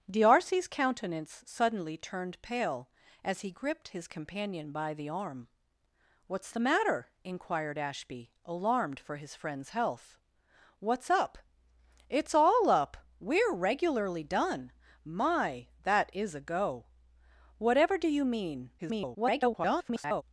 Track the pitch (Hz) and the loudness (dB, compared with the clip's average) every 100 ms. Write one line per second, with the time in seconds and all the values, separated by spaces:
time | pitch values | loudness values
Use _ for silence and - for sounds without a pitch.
0 | - 202 220 285 359 370 - - 262 247 | -2 6 8 8 6 -2 -2 -2 0 0
1 | 185 160 156 - - - 233 220 156 160 | -4 -6 -8 -16 -18 0 0 2 -6 -8
2 | - 185 180 175 - 240 196 127 127 _ | -8 -6 -6 -10 -8 -2 -2 -4 -10 _
3 | _ - - 190 202 175 277 320 - 185 | _ -10 -6 -6 -8 -6 -6 -6 -8 -12
4 | 165 170 151 190 208 175 151 151 156 151 | -10 -12 -10 -8 -6 -6 -8 -6 -4 -6
5 | 147 170 196 131 117 _ _ _ _ _ | -6 -6 -6 -10 -16 _ _ _ _ _
6 | _ _ _ 185 - 226 240 339 427 151 | _ _ _ -8 -4 0 2 4 2 0
7 | - _ 180 180 - 165 151 147 143 135 | -4 _ -10 -10 -4 -4 -2 -4 -4 -6
8 | - 123 127 _ - 175 202 247 165 135 | -12 -14 -14 _ -8 -2 0 2 0 -6
9 | - 147 147 - 160 139 139 226 220 120 | -10 -10 -10 -8 -8 -8 -6 -2 -2 -2
10 | - - _ _ _ _ - _ 202 254 | -14 -20 _ _ _ _ -20 _ -2 -2
11 | - 370 196 - _ _ _ _ _ - | 2 2 2 -6 _ _ _ _ _ -20
12 | _ 285 311 302 320 480 349 175 143 - | _ -2 2 6 6 6 6 4 4 -6
13 | - _ 180 339 466 202 185 277 349 247 | -20 _ -2 2 2 2 0 2 0 0
14 | 196 170 151 190 349 143 123 _ - - | -2 -4 -2 0 0 -2 -8 _ -20 -18
15 | 151 170 285 339 196 123 120 - 185 208 | -10 -2 0 2 0 -4 -14 -6 2 2
16 | - 185 214 143 143 170 196 123 - _ | 2 -2 -6 -6 -4 -2 0 -2 -12 _
17 | _ _ - - - _ 220 254 330 381 | _ _ -20 -20 -20 _ 2 4 4 4
18 | 330 294 262 233 180 135 127 _ 165 220 | 2 2 2 0 -4 -6 -10 _ -6 -4
19 | 139 120 240 - 240 220 175 262 - 233 | -4 -2 0 2 2 2 0 0 -2 -6
20 | 208 190 - | -2 -4 -4